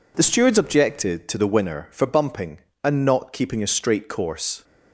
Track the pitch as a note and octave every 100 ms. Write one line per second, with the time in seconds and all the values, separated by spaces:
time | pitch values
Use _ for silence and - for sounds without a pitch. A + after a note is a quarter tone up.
0 | _ - D#3+ - B3+ G#3+ D3+ D3 C3 -
1 | G2 E2+ - G#2 G#2 G#2+ F#2+ D2+ D#2+ -
2 | B2 D#3 C#3+ - F2 D2 _ _ C#3+ C#3+
3 | C3+ C3 - - C3 A2+ G2+ - B2 G#2+
4 | - - E2+ D2+ - - _ _ _